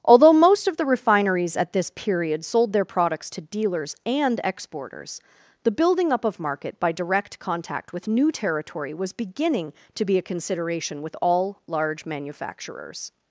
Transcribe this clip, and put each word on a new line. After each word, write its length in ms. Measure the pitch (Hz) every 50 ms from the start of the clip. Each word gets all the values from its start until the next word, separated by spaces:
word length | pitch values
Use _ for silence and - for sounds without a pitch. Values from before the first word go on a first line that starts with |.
| -
Although 300 | - 233 240 294 320 320
most 340 | 311 330 359 403 403 -
of 100 | 392 -
the 80 | - 311
refineries 680 | 269 262 - - 233 208 202 202 196 185 175 175 170 -
at 180 | - 170 - -
this 180 | 190 175 -
period 520 | _ - - 220 190 170 170 160 151 160 165
sold 300 | - - 233 233 214 196
their 120 | 208 190
products 440 | - - 185 170 165 160 151 - -
to 100 | - -
dealers 540 | 156 _ - 214 220 202 180 165 143 151 - _ _
and 360 | 214 254 294 294 262 240 - -
exporters, 800 | 190 185 - - _ - 151 131 107 - 76 71 - - - _ _ _ _ _ _ _ _ _
the 80 | 233
building 400 | 202 285 330 349 370 339 359 320
up 140 | 262 240 -
of 140 | 220 180 -
market 400 | 165 147 139 - - 139 - _
by 120 | 175 170
direct 460 | 165 165 180 170 185 196 202 - -
contact 560 | _ - 196 170 170 165 - 151 - - - -
with 140 | 185 -
new 240 | 214 220 240 285 311
territory 640 | 311 - - 185 160 151 151 - - 160 143 139 151
was 180 | 165 190 185 -
beginning 600 | - 233 185 - - 311 339 294 196 160 151 - _ - _ _
to 100 | - 214
be 140 | 180 196
a 60 | 185 180
consideration 800 | - 180 170 - - 196 165 170 165 170 165 - - 151 143 147
with 120 | 160 - -
all 380 | - 175 175 180 185 196 196 _ _
large 360 | - 170 156 156 156 156 156 -
manufacturers. 1080 | 160 156 143 143 143 147 - - - - - - - - 65 - 73 - - - - _ _ _ _